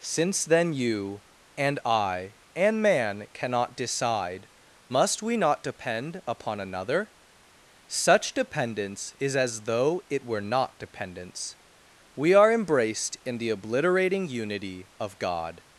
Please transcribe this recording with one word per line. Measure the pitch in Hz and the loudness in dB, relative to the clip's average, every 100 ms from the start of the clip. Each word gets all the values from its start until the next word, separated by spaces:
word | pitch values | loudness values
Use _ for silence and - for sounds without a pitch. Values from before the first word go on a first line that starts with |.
Since | - - 170 190 | -4 -2 0 0
then | 156 165 175 | 2 2 4
you, | 139 120 107 98 101 - - - | 0 0 0 -4 -10 -16 -20 -16
and | - 139 143 | -2 -2 0
I, | 120 113 98 92 95 - - | 0 2 2 -2 -8 -16 -14
and | 156 202 220 | 0 2 4
man, | 214 156 110 101 104 | 4 4 0 -4 -12
cannot | - 131 123 120 127 | -8 -2 0 0 -4
decide, | 123 - 123 107 90 92 101 _ - - _ | -4 -2 0 0 -2 -6 -14 _ -20 -20 _
must | 127 196 - | 2 2 2
we | 220 233 | -2 2
not | 160 143 | 2 2
depend | 143 - 131 113 147 180 | -4 -6 -4 -4 -6 -10
upon | - 113 - 104 | -8 -6 -6 -6
Another? | 95 92 98 160 214 _ _ _ _ - _ - | -6 -6 -2 -2 -2 _ _ _ _ -20 _ -20
Such | - - - 202 - | -8 0 4 4 4
dependence | - 254 151 117 107 98 98 - - | -2 -2 -2 -2 -2 -4 -6 -12 -6
is | 139 135 | -2 0
as | 127 113 | 0 -2
though | 107 117 139 180 - | -2 2 2 0 -4
it | 139 | -6
were | 120 107 | -2 -4
not | 101 127 127 - | 0 0 0 -6
dependence. | 104 - 95 90 90 - - - - - - - - - | -16 -10 -10 -10 -14 -12 -14 -14 -20 -20 -20 -20 -16 0
We | 156 | 6
are | 196 214 | 8 8
embraced | 233 180 139 110 107 - - 131 | 4 4 4 4 0 -6 -8 -8
in | 120 | -4
the | 113 | -2
obliterating | 104 107 123 175 185 185 196 180 | -4 -2 0 2 2 0 0 -4
unity | 123 107 101 98 92 92 - | -6 -4 -6 -8 -12 -16 -10
of | 107 - | -10 -4
God. | 98 85 82 85 - | -4 -4 -6 -12 -20